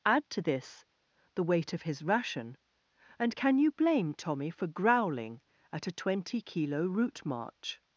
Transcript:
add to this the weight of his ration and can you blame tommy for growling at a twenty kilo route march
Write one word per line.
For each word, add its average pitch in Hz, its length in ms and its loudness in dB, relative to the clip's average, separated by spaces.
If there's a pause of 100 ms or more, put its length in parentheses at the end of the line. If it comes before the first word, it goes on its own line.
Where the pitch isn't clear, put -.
add 247 260 4
to 208 100 -4
this 139 420 -4 (520)
the 185 80 0
weight 170 300 2
of 170 100 -6
his 151 200 -6
ration 151 540 -2 (640)
and 233 180 0
can 269 240 2
you 294 140 6
blame 269 420 2
tommy 147 380 -4
for 180 160 -4
growling 160 760 0 (300)
at 156 160 -6
a 180 40 -4
twenty 196 480 -2
kilo 151 460 -2
route 208 400 -2
march - 560 -8 (140)